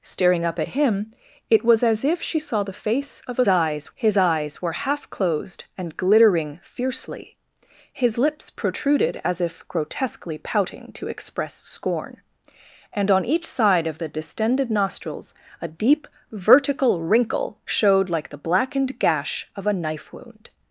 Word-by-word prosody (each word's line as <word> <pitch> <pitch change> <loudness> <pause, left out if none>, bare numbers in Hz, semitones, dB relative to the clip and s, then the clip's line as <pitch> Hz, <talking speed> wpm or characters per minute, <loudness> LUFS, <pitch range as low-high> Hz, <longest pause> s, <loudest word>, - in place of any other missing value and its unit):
Staring 180 -2 +2
up 170 - -2
at - - -2
him, 220 -7 0 0.4
it 220 0 +5
was 230 0 +5
as 225 -1 +2
if 330 +5 +1
she 320 - -1
saw 225 -9 -1
the 195 -1 -8
face 240 +8 0
of 250 - -6
a 250 - +4
eyes. 160 -6 +1
His 220 -4 +1
eyes 160 -5 +1
were 175 - -3
half 285 +1 -2
closed 180 -1 -2
and 170 -4 -7
glittering 185 -6 +4
fiercely; 255 +1 -4 0.6
his 240 -3 0
lips 300 +4 +1
protruded 285 0 0
as 180 0 -1
if 170 -1 -4
grotesquely 165 - -3
pouting 195 +4 -3
to - - -7
express - - -3
scorn, - - -3 0.7
and 200 -1 +2
on 190 -1 +3
each 330 +6 0
side 195 - +3
of 160 -1 -4
the 165 - -4
distended 225 - -1
nostrils 200 -3 -2 0.3
a 170 - -4
deep 235 - +1 0.2
vertical 250 - +4
wrinkle 215 +3 +1
showed 195 -2 +3
like 165 -3 -3
the 145 - -10
blackened 260 - 0
gash - - 0
of 200 0 -8
a 210 - +2
knife 155 -4 -5
wound. 230 -2 -15
205 Hz, 155 wpm, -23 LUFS, 170-250 Hz, 0.7 s, it